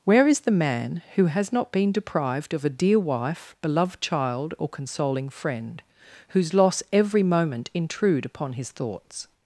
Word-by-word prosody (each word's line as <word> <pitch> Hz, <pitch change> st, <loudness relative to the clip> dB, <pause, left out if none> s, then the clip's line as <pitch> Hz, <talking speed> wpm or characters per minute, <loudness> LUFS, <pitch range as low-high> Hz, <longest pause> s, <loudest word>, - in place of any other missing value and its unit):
Where 240 Hz, +8 st, +7 dB
is 295 Hz, -1 st, +5 dB
the 240 Hz, -, +1 dB
man, 145 Hz, -, 0 dB
who 190 Hz, -2 st, +5 dB
has 200 Hz, +7 st, -1 dB
not 245 Hz, 0 st, 0 dB
been 195 Hz, +1 st, +2 dB
deprived 155 Hz, -8 st, -3 dB
of 155 Hz, -2 st, -3 dB
a -, -, +3 dB
dear 185 Hz, +10 st, +3 dB
wife, 150 Hz, -, -4 dB
beloved 170 Hz, +3 st, 0 dB
child, 135 Hz, -2 st, -2 dB
or -, -, -3 dB
consoling 135 Hz, -1 st, -4 dB
friend, 125 Hz, -5 st, -7 dB, 0.5 s
whose 185 Hz, -3 st, +1 dB
loss 190 Hz, -2 st, +5 dB
every 210 Hz, +1 st, +4 dB
moment 170 Hz, -10 st, +1 dB
intrude 170 Hz, -, 0 dB
upon 145 Hz, -4 st, -7 dB
his 125 Hz, -2 st, -8 dB
thoughts? -, -, -9 dB
165 Hz, 165 wpm, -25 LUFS, 135-195 Hz, 0.5 s, Where